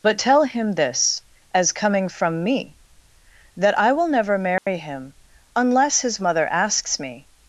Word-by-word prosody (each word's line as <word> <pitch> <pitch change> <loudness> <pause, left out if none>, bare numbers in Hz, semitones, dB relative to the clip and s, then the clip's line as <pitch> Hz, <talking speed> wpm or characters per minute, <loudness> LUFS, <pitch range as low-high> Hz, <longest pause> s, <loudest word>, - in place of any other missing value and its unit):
But 215 0 +3
tell 275 +8 +4
him 230 -5 -4
this, 130 - +1 0.3
as 180 -3 +3
coming 200 -3 -1
from 170 -2 -3
me: 255 +7 -3 0.8
that 200 +2 +1
I 225 +4 +4
will 335 +6 +1
never 220 -9 0
marry 185 0 -2
him, 140 -4 -13 0.4
unless 255 +4 +3
his 235 -6 -3
mother 165 -4 0
asks 200 -2 0
me." 130 0 -13
195 Hz, 150 wpm, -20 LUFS, 170-240 Hz, 0.8 s, tell